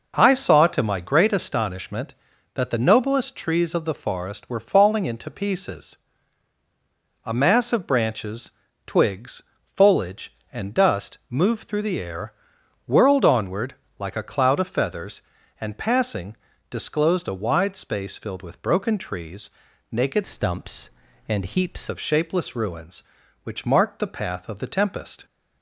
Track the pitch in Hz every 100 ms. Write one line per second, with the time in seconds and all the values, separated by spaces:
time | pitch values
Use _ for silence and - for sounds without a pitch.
0 | _ - 220 262 - 151 165 - 110 95
1 | 87 147 214 - - 127 104 92 - 104
2 | 139 _ _ _ _ - 123 113 135 233
3 | 262 269 - - - 170 170 170 156 143
4 | - 92 92 101 _ 117 - 196 208 214
5 | 160 117 - - 202 185 - 90 - -
6 | _ _ _ _ _ _ _ _ _ _
7 | _ _ 120 117 143 233 233 226 185 127
8 | 110 110 104 113 - _ _ _ - 175
9 | 117 95 123 - _ _ _ - 202 160
10 | 90 98 - _ _ 123 98 123 190 101
11 | - - _ 127 196 226 - 208 208 156
12 | 85 85 104 _ _ _ _ _ - 139
13 | 262 285 190 123 98 95 131 - _ _
14 | 98 113 - - 131 147 180 - 101 90
15 | 92 - _ _ _ _ 110 107 - 254
16 | 240 101 90 - _ _ _ 117 - 151
17 | 156 180 - 95 107 151 196 - - 104
18 | 98 - 107 92 87 - 113 175 226 208
19 | - 92 80 95 - _ _ _ _ 110
20 | 135 208 202 - 101 87 - - - _
21 | _ _ - 104 90 180 180 - - 92
22 | - 151 165 185 - 120 104 82 80 -
23 | _ _ _ _ - 104 120 139 214 _
24 | 202 - 95 90 - 101 127 - 202 -
25 | - - - _ _ _